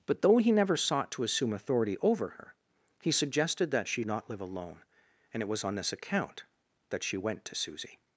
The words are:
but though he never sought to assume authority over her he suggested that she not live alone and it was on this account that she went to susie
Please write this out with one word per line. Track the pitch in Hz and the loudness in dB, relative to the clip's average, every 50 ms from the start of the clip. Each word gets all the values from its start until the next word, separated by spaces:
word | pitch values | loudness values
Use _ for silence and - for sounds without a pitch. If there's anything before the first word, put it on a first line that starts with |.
| _ | _
but | - 143 - | -2 0 4
though | - 185 220 | 6 6 8
he | 247 214 233 | 8 6 6
never | 220 214 202 190 170 | 6 6 4 4 2
sought | 143 - - 156 139 127 - | 0 0 0 0 0 -2 -4
to | - - | -4 -4
assume | 123 110 - - 135 117 | -2 -2 0 0 0 0
authority | 104 98 - - 131 120 113 104 98 - | 0 -2 -2 0 2 2 2 0 0 2
over | - 202 233 175 104 - | 2 2 2 2 -2 -6
her | - - - - - _ _ _ _ _ _ _ _ _ | -6 -14 -20 -20 -20 _ _ _ _ _ _ _ _ _
he | - 165 | -2 0
suggested | 147 - 151 143 127 147 156 165 - - 185 151 | 0 2 0 2 2 0 0 0 0 -2 0 0
that | 139 120 98 | 0 -2 0
she | - - - 175 | -2 -4 -2 -2
not | 107 107 110 - - | -2 -2 -4 -4 -8
live | 113 98 | -8 -8
alone | 98 92 95 92 87 87 82 80 - _ _ _ _ _ _ _ _ _ - | -6 -6 -6 -8 -8 -8 -12 -16 -20 _ _ _ _ _ _ _ _ _ -4
and | 113 | -4
it | 110 | -2
was | 98 107 107 - | -2 -2 -2 -2
on | 98 101 | -2 -2
this | 101 90 - | -2 -4 -4
account | - - - - 196 196 110 - - - - _ _ _ _ _ _ _ _ _ | -6 -6 -6 -2 -2 -2 -2 -2 -10 -20 -20 _ _ _ _ _ _ _ _ _
that | - 92 - | -6 -6 -4
she | - - | -4 -6
went | 95 92 110 104 82 _ | -4 -4 -4 -6 -4 _
to | - - | -10 -8
susie | - - - 76 76 - - - _ _ _ _ | -8 -8 -8 -8 -14 -14 -14 -16 _ _ _ _